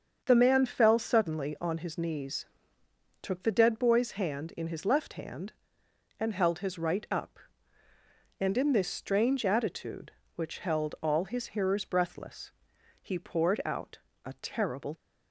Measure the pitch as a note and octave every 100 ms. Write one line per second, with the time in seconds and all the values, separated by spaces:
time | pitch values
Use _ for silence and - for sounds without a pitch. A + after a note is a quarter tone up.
0 | _ _ - A#3+ B3 C4 C4 - A3 A3+
1 | - A3+ G#3+ D#3 D3 - F3 D#3+ E3 E3
2 | E3+ D#3 C#3 - - _ _ _ _ _
3 | _ _ - F3+ A#3 G3+ A3+ A3 A#3+ A#3
4 | B3 - F3 C#3+ D#3+ - E3 D#3+ G3 C#4+
5 | - - - C3+ G3 _ _ _ _ _
6 | _ _ A3+ F#3 F3 E3+ G3 F3+ E3 F#3+
7 | - F3+ - - - _ _ _ _ _
8 | _ _ _ _ F#3+ G3 D4 A#3+ F#3 -
9 | - G3 A#3+ C4+ G3 G#3+ A#3 - - -
10 | C#3 _ _ - D#3+ - F#3 D#3 D3+ -
11 | D#3 D3+ F3+ B3 - A3 F#3+ G3+ - F3+
12 | F3+ - - - - _ _ _ _ _
13 | - F3+ - E3+ E3 G#3+ - A#2+ - -
14 | _ _ - - - - F#3 C3 C#3 E3
15 | _ _ _